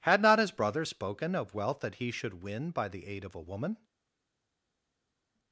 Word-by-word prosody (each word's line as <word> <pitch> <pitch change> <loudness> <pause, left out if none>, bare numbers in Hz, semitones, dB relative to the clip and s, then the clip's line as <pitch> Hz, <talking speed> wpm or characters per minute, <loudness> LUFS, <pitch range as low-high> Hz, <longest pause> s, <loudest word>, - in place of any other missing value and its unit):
Had 200 +5 +7
not 220 0 +10
his 215 -5 +4
brother 150 +4 0
spoken 160 - -4
of 155 - -4
wealth 130 +7 -2
that - - -5
he 125 -1 -3
should 110 -7 -6
win 110 - -6
by - - -2
the 95 -2 -13
aid 100 0 -9
of 90 - -14
a - - -11
woman? 105 - -6
120 Hz, 185 wpm, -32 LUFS, -, -, not